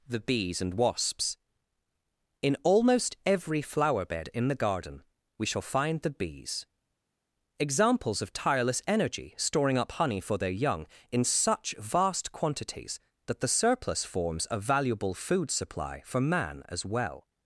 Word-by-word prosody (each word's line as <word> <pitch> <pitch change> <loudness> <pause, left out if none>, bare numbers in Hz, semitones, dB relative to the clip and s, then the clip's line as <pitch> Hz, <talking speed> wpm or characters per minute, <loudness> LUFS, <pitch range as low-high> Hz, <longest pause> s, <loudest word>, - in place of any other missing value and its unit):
THE 120 -2 -3
BEES 105 -7 -1
AND 90 -1 -3
WASPS 120 +4 +1 1.0
In 140 0 +2
almost 230 +7 +5
every 175 -6 +2
flower 150 +1 +1
bed 80 -1 -6
in 120 +1 0
the 140 - +1
garden 90 - -3 0.3
we - - -3
shall - - 0
find 150 +4 -1
the 165 - -1
bees, 85 - -6 0.9
examples 145 - +3
of 110 - -7
tireless 125 -2 +2
energy, 205 -2 0
storing 140 -4 +2
up 120 - -1
honey 95 - 0
for 105 +4 -2
their 95 -1 -2
young 90 -3 -1 0.2
in 120 0 +2
such 220 - +3
vast 175 - +1
quantities 155 -5 -4 0.3
that - - -5
the 130 - +1
surplus 235 - +3
forms 85 -3 -2
a 115 - -2
valuable 115 -4 +1
food 175 - -1
supply - - -3
for 130 - -1
man 135 - 0
as 85 +1 -4
well. 115 +5 -4
125 Hz, 150 wpm, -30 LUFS, 100-160 Hz, 1.0 s, almost